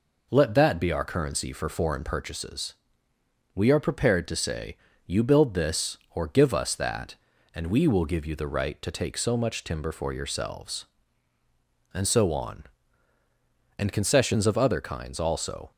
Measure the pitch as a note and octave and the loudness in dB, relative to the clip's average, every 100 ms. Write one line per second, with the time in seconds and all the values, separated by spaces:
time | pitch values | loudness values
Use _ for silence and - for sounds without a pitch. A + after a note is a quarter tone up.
0 | _ _ _ B2 C3 A2 D3+ F2 F2 D2 | _ _ _ 4 6 6 4 4 0 0
1 | - F#2 D2 C#2 C2+ C2+ D#2 - D#2+ C#2 | -2 -4 -4 -4 -6 -6 -6 0 -2 -2
2 | D#2+ D2 - F2 - - - - _ _ | -4 -6 -6 -12 -10 -10 -10 -12 _ _
3 | _ _ _ _ _ - A2 D3+ E3+ C#3+ | _ _ _ _ _ 2 4 4 2 2
4 | C3 F2+ E2 E2 - A#1 A1 - _ _ | 2 2 0 -4 -4 -6 -8 -14 _ _
5 | - F#2 A#2+ C#3+ C#3+ F2+ D#2 - - - | -2 0 4 6 6 2 0 -2 -6 -10
6 | _ - E2 - C#3+ D#2 B1 - B1 A1 | _ -6 0 4 4 2 -2 -4 -4 -4
7 | - - _ _ _ - E2+ A#2 E3+ G2 | -10 -16 _ _ _ -8 0 2 4 4
8 | D2+ E2+ D2 D2+ D2 C#2 C#2+ C#2 - - | 2 -2 -4 -6 -4 -2 -4 -4 -10 -6
9 | D#2 - - A#2+ A#2 - - D#2+ D#2 - | -6 -4 -2 0 -2 -4 -6 -4 -4 -6
10 | C#2 C2 C#2 - - - - - - _ | -6 -4 -6 -6 -8 -10 -10 -12 -12 _
11 | _ _ _ _ _ _ _ _ _ F#2 | _ _ _ _ _ _ _ _ _ -4
12 | G2 A#2+ F#2+ C#2+ A1+ G1+ - _ _ _ | 2 4 2 0 -6 -12 -20 _ _ _
13 | _ _ _ _ _ _ _ - G2+ - | _ _ _ _ _ _ _ -4 -2 0
14 | G2 C#3+ - G#2+ G2+ G#2+ C3 E2+ - B1+ | 4 4 4 2 2 2 2 0 -4 -10
15 | B1 C#2+ E2 D#2+ - - - | -10 -4 -2 -2 -4 -10 -14